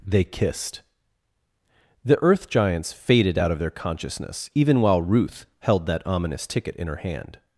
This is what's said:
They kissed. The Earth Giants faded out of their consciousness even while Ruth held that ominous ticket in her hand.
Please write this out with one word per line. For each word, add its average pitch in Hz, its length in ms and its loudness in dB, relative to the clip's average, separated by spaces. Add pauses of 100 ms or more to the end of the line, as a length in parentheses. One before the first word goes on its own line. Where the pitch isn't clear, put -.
They 98 180 2
kissed. - 580 -4 (1200)
The 123 180 4
Earth 185 280 2
Giants 92 420 0
faded 101 460 2
out 85 140 2
of 80 80 -2
their 82 100 -2
consciousness - 840 -10
even 143 260 4
while 95 220 4
Ruth 101 440 0 (140)
held 90 260 0
that 82 200 -4
ominous 87 400 -4
ticket - 300 -8
in 85 100 -6
her 76 100 -6
hand. - 420 -10 (180)